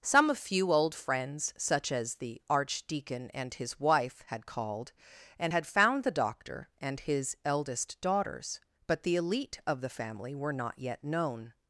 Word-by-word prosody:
Some 290 +2 +8
few 190 -7 +1
old 155 0 +5
friends, 135 +3 -1
such 145 +1 +1
as 120 -3 -1
the 120 0 -9
archdeacon 140 -3 -1
and 130 -2 -6
his 125 -2 -6
wife, 145 -4 +4
had 115 -1 -8
called, 110 0 -6 0.4
and 170 0 -1
had 170 -2 +2
found 225 - +6
the 255 - +2
doctor - - -3
and 135 0 -5
his 140 -4 -1
eldest 145 -4 -1
daughters; 195 +2 0 0.3
but - - 0
the 175 -1 +3
elite 205 +11 -1
of 150 -4 0
the 130 0 -5
family 115 +3 -7
were 145 +1 -2
not 120 -4 -5
yet 125 -2 -6
known. 145 -7 -3
140 Hz, 165 wpm, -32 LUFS, 125-170 Hz, 0.4 s, Some